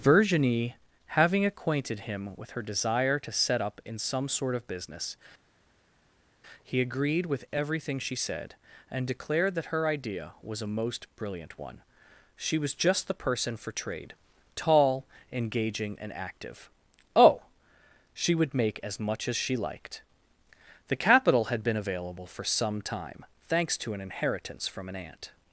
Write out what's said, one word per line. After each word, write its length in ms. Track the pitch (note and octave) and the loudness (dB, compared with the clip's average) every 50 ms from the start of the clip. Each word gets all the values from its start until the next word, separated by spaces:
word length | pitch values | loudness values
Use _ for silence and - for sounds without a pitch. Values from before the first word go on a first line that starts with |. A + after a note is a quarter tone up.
Virginie 760 | - C3+ D3+ F#3+ A3 G3 F3+ D#3 C#3 B2 A#2 A#2 A#2 A#2+ - - - _ _ _ _ | 8 8 8 8 6 6 4 4 4 4 4 2 0 -2 -6 -12 -20 _ _ _ _
having 380 | - - D#3 D#3+ F3 F#3 G3+ G3+ | -2 4 4 4 4 4 2 0
acquainted 560 | G3+ G3+ - - E3 D3+ C#3+ B2+ - A2+ G#2 | 0 -2 -2 -2 0 0 0 0 -2 -6 -6
him 300 | - - G#2 G2 G2 G2+ F#2 | -4 -6 -4 -4 -4 -8 -8
with 160 | - G#2+ - | -10 -14 -8
her 100 | - B2 | -8 -8
desire 580 | A2 - - - - A2+ A2+ A#2+ C3 C3+ C#3 D3 | -6 -4 -4 -2 0 0 0 2 2 2 0 0
to 120 | - - | -2 -4
set 300 | - - - - B2+ A2+ | -2 0 0 2 2 0
up 180 | G#2 G#2 _ - _ | 0 -4 _ -8 _
in 140 | - A2+ G#2+ | -10 -8 -6
some 280 | - - - C3 C3+ | -6 -2 -2 -2 -2
sort 280 | C#3 - - C#3 C3 B2 | -2 -2 -2 -2 -2 -2
of 120 | A#2+ - | -4 -4
business, 480 | - F#2 F2+ - - D2 - - - - _ - - - _ _ _ _ _ _ _ _ _ _ _ _ _ _ _ _ _ _ _ _ _ - - - - _ | -6 -8 -8 -8 -10 -8 -8 -8 -8 -8 _ -18 -20 -20 _ _ _ _ _ _ _ _ _ _ _ _ _ _ _ _ _ _ _ _ _ -20 -20 -20 -20 _
he 160 | - - B2+ | -2 0 0
agreed 440 | B2+ B2 B2 C3 C#3+ C#3+ D#3 E3+ F3 | 0 0 0 -2 0 2 0 0 0
with 200 | E3+ C#3+ B2+ - _ | 0 -4 -4 -4 _
everything 460 | - D3 D3 D3 D#3 D#3+ - - C3+ | -4 -4 -2 -2 -4 -4 -2 -4 -4
she 180 | C3 - - C3 | -4 -4 -4 -4
said, 400 | - - - E2+ E2 - - - _ _ - - - - _ | -4 -4 -4 -6 -6 -8 -10 -14 _ _ -20 -20 -20 -14 _
and 160 | - C3 B2+ | -4 -4 -2
declared 480 | B2+ B2+ _ - - D3+ E3 F3+ G3 F3+ | -2 -4 _ -4 -2 0 0 0 0 -2
that 120 | E3+ D3+ | -4 -6
her 200 | - - D#3+ D#3+ | -4 -4 -2 0
idea 440 | D#3 D3+ C#3+ B2 A2+ G2 F2 D2+ - - - - | 0 -2 -2 -4 -4 -4 -4 -6 -10 -14 -14 -10
was 180 | A#2 A2 A2 | -8 -6 -6
a 60 | A#2 | -4
most 400 | G#2 G#2+ A2 A2+ A#2+ A#2 - - _ _ | -4 -2 -2 -2 -2 -4 -6 -12 _ _
brilliant 400 | - A2 G2+ F#2+ F2 D#2 D#2 - | -8 -6 -6 -6 -8 -10 -12 -12
one. 200 | - D2 C2 C2 - - _ _ _ - - - - - _ _ | -12 -12 -12 -12 -16 -20 _ _ _ -20 -20 -20 -20 -20 _ _
She 220 | - - - D#3+ D#3+ | -8 -4 -2 0 0
was 160 | D3 C#3 - | 0 -2 -2
just 320 | - - E3+ F#3+ - - | 2 4 4 4 4 -2
the 60 | - - | -4 -6
person 440 | - - C3 B2 - - B2 A#2 | -2 -2 -2 -2 0 -2 -4 -4
for 140 | G#2+ - A#2 | -6 -8 -8
trade, 420 | - - - A2 F2 E2 - - - _ _ _ _ _ _ _ _ | -8 -6 -6 -6 -8 -8 -8 -12 -16 _ _ _ _ _ _ _ _
tall, 500 | - - D#3+ D#3+ D3+ C#3+ C3 C3 C3+ - _ - - - _ | -4 2 6 8 8 8 6 4 0 -6 _ -20 -20 -16 _
engaging 680 | - B2+ A#2 A2 G#2+ A#2 A2 A2 G#2+ - G#2+ G#2 G#2 - | -4 -4 -4 0 0 0 0 0 -2 -2 -4 -4 -6 -8
and 120 | G#2+ G#2 - | -10 -10 -8
active. 560 | E2 F#2 F#2 - _ - - - - - - _ _ _ _ _ _ _ _ _ | -8 -8 -8 -10 _ -12 -12 -12 -14 -20 -20 _ _ _ _ _ _ _ _ _
Oh! 280 | G#3+ B3 - - - - - _ _ _ _ _ _ _ _ - _ _ _ _ | 10 10 10 10 6 -8 -20 _ _ _ _ _ _ _ _ -20 _ _ _ _
she 200 | - - - E3+ | -4 0 2 4
would 180 | D#3+ D#3+ C#3+ - | 4 2 2 4
make 280 | C3 A2+ G#2+ - - - | 2 2 2 0 -2 -8
as 160 | G#2 - - | -8 -6 -4
much 300 | G#2+ G#2 A2 - - - | -2 -2 -2 -2 -2 -4
as 80 | A#2+ | -2
she 180 | - - - B2+ | -2 -2 -2 -2
liked. 460 | A#2 F#2+ D2 - - _ - - - - _ _ _ _ _ _ _ _ _ - _ - - - - _ - | -2 -2 -4 -6 -8 _ -16 -16 -16 -18 _ _ _ _ _ _ _ _ _ -20 _ -20 -20 -20 -20 _ -4
The 80 | C3+ | -2
capital 480 | - - G3 A#3+ B3+ - F3+ C#3 A#2+ A2 | 0 6 6 6 8 8 6 4 4 4
had 180 | - B2 A2+ G#2+ | 2 -2 0 0
been 140 | A#2+ A2 | 0 0
available 500 | A2 G2 G2+ F#2 F2+ F2+ F2+ F2 E2+ F2+ | 0 -2 -2 -4 -4 -4 -6 -8 -10 -12
for 160 | - - - F#2+ | -12 -10 -8 -4
some 380 | - - - A#2 G#2+ G#2 G#2 | -2 -2 0 0 0 -2 -4
time, 440 | - - A2+ G2 E2 D2 - - - _ _ _ _ | -4 -4 -6 -6 -6 -8 -12 -14 -18 _ _ _ _
thanks 300 | - D#3+ E3+ E3+ D#3+ - - | -2 0 0 0 0 -4 -4
to 140 | - A#2+ G#2 | -4 -6 -6
an 80 | G2 | -6
inheritance 680 | F#2+ F#2+ - - D#3 C#3 A2 F#2 - - C#2+ - - | -6 -8 -6 -2 -2 -2 -2 -2 -6 -10 -10 -8 -10
from 220 | - - G2+ F#2 F#2 | -8 -8 -8 -10 -8
an 80 | F#2+ | -8
aunt. 340 | F#2 F2+ D2+ - - - - - _ _ _ | -8 -10 -12 -14 -16 -18 -18 -18 _ _ _